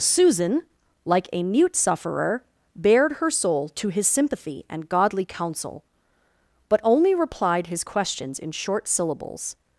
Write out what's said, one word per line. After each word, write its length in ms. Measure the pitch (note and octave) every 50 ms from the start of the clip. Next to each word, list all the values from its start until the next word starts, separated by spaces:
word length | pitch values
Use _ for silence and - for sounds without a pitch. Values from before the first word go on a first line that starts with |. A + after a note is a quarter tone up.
Susan, 600 | - - - - F4+ F4 A#3+ E3 F3 F3 A#3+ E4 - _ _ _ _ _ _ _ _
like 240 | - F3 F#3 F3+ -
a 120 | - F3 F3
mute 320 | F#3 G3+ C4+ F4 F4+ -
sufferer, 680 | - - F#3 E3+ - - E3 D3+ D3 D#3 E3 G#3+ B3+ _ _ _ _ _ _ _
bared 380 | - D#3+ G3+ A3 B3 C#4+ D#4 D4
her 160 | - D#4+ D#4+
soul 400 | - - - F#3 D#3+ C#3+ C#3+ D#3+
to 200 | _ - - G#3
his 180 | D#3+ G#3 G3
sympathy 560 | - - C#4 D4 C#4+ - - - D#3 C#3 - - _
and 200 | D#3+ D#3+ D#3+ -
godly 360 | F#3 F3+ G3 G#3 G3+ F#3+ F#3+
counsel, 580 | - - - F3+ E3+ D#3+ - - B2 - - _ _ _ _ _ _ _ _ _ _ _ _ _ _ _ _ _ _
but 100 | G#3+ G#3+ G#3+
only 300 | A3+ A#3 D4+ E4+ F#4+ F#4+
replied 540 | F4 E4 - - - G#3 F3+ E3+ F3 F3
his 160 | E3+ F3 E3+
questions 560 | - - - G#3 F#3+ - - - C3+ C3 C3+
in 140 | - C#3+ D#3+
short 360 | D#3 - - - G3 A3 _
syllables. 680 | - - - F3 D#3+ C#3 - - - - - - - - _ _ _ _